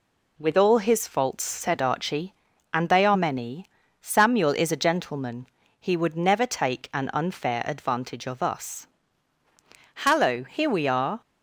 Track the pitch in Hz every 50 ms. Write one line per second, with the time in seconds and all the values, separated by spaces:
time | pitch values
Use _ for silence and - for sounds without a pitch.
0 | _ _ _ _ _ _ _ _ 147 156 156 190 202 208 233 233 190 226 226 214
1 | - - - 143 135 131 - - - - - - - 208 139 127 135 127 - -
2 | - - 147 147 175 190 _ _ _ _ _ _ _ _ - 160 170 165 180 185
3 | 196 208 202 190 175 156 139 127 117 117 127 170 196 _ _ _ _ _ _ _
4 | _ - - 220 208 233 254 220 170 143 143 - 165 156 160 135 - 170 170 180
5 | - - 151 143 135 123 117 120 123 _ _ _ _ _ _ _ - 196 180 165
6 | 165 165 156 165 170 185 202 208 247 240 - - 151 131 127 - - - - 139
7 | 135 - - 143 160 185 - - - 131 120 120 - - - 135 - 139 123 120
8 | 127 - - 120 - 131 127 127 180 151 - - - - - - - _ _ _
9 | _ _ _ _ _ _ _ _ _ _ _ _ _ _ - _ - _ _ -
10 | - 277 302 311 208 135 123 120 127 - - - 311 311 226 170 143 135 127 127
11 | 131 151 202 233 _ _ _ _